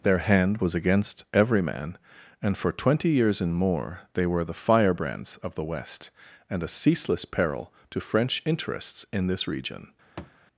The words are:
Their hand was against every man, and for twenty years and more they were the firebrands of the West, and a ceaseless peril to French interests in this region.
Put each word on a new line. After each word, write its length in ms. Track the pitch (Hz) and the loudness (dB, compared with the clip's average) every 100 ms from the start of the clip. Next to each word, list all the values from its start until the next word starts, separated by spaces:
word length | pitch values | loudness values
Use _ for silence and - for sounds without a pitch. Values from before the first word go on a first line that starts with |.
Their 160 | 101 92 | 2 2
hand 380 | 90 98 92 104 | 4 4 4 0
was 160 | 92 | -2
against 520 | 85 90 98 98 - - | 0 2 2 0 -10 0
every 280 | 98 110 107 | 4 4 2
man, 360 | 85 53 76 90 _ - - _ | 0 -4 -8 -12 _ -20 -20 _
and 160 | 107 95 | -4 0
for 140 | 90 | -2
twenty 380 | - 127 156 175 | 0 0 2 2
years 300 | 143 110 101 | 2 2 2
and 140 | 87 | 0
more 480 | 85 92 82 55 87 - | 2 2 0 -4 -12 -6
they 120 | - | -2
were 180 | 87 87 | 0 0
the 180 | 82 82 | -2 -4
firebrands 760 | - 113 101 87 78 52 - - | 4 6 6 2 -4 -6 -12 -10
of 180 | 92 | -8
the 80 | 87 | -6
West, 480 | 78 78 - - - _ - - _ | -6 -6 -8 -12 -12 _ -20 -20 _
and 140 | 92 | -4
a 60 | 82 | -4
ceaseless 580 | - 151 170 - 87 - | 0 2 2 0 -2 -2
peril 460 | - 85 67 - _ _ | -2 0 -2 -10 _ _
to 100 | 95 | -8
French 420 | - 107 127 - - | 0 0 0 -2 -2
interests 600 | 160 - - - - - | -2 -4 -6 -8 -10 -6
in 140 | 101 92 | -4 -2
this 200 | 92 - | -2 -2
region. 460 | 69 65 50 - _ _ - - _ _ | -4 -6 -12 -18 _ _ -16 -16 _ _